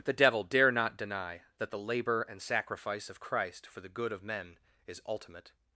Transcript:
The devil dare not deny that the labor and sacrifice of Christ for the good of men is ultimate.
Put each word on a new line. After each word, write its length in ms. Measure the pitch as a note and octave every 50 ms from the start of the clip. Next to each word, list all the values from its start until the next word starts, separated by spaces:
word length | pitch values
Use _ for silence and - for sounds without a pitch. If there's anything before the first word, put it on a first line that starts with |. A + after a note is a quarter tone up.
| -
The 100 | D3 B2+
devil 300 | A#2+ C#3 C3 A#2 A2 G2
dare 280 | F2+ C3 C3 C3+ C3
not 260 | A#2+ A#2+ A2+ A2 -
deny 460 | - A2 G2+ G#2 G2 F#2 F2 F2 F2 - _ _ _
that 100 | A2 -
the 80 | -
labor 460 | G2+ G#2 A2 A#2+ B2 A#2 A#2+ A#2 A2+ A#2
and 180 | - A2 G2
sacrifice 680 | - - A#2+ A2 - - G#2 - - G#2+ G#2 G#2 - -
of 100 | F#2+ -
Christ 480 | - - C3+ A#2 G2 F2+ - - -
for 140 | - - G#2
the 80 | F#2 F#2
good 220 | F#2 A#2 A#2 A2+
of 120 | G#2+ F#2 F#2+
men 340 | G#2+ A2 G2+ F2+ F2 E2+ - _ _ _ _ _
is 140 | - F2+ - _
ultimate. 460 | - A2 G#2+ - - E2+ E2+ F2 - _ _ _ _ _